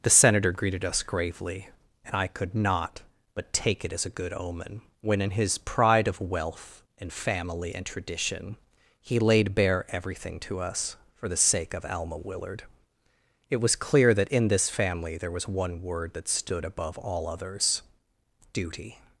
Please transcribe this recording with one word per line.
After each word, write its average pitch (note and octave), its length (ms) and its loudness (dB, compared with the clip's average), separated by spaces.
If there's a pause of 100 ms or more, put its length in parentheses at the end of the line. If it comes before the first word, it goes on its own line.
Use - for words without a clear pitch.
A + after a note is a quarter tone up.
The A#2 60 2
senator G#2 420 8
greeted F#2 320 -2
us F2 200 -2
gravely, F2+ 640 -6 (340)
and - 120 -6
I F#2+ 120 0
could F#2+ 280 -6
not F#2+ 460 0 (340)
but - 180 -6
take - 320 0
it F2 80 0
as F2 120 0
a F#2 40 -6
good F2+ 240 -6
omen F2+ 480 -6 (200)
when, G#2 200 4
in G2 100 0
his G2 280 2
pride A2+ 480 6
of F#2+ 120 -2
wealth E2+ 600 -6 (160)
and E2+ 160 -10
family F2 640 -4
and F#2 100 -8
tradition, F#2 720 -6 (440)
he A#2+ 180 0
laid A2 360 6
bare F#2 340 4
everything F#2 520 -8
to F#2 180 -6
us, - 360 -4 (200)
for A2 140 -8
the F2 80 -2
sake - 360 2
of E2 120 -8
Alma E2 320 -6
Willard. F#2 460 -10 (840)
It C3 80 0
was A#2 180 4
clear B2+ 380 6
that G2+ 160 2
in A#2 180 4
this G2+ 220 2
family E2+ 480 -4
there F2 140 -6
was F2 160 -6
one F#2 340 -4
word E2+ 320 -6
that E2 140 -8
stood - 380 -2
above F2 320 -6
all F2 300 -4
others, F#2 560 -4 (720)
"Duty." - 480 -6 (180)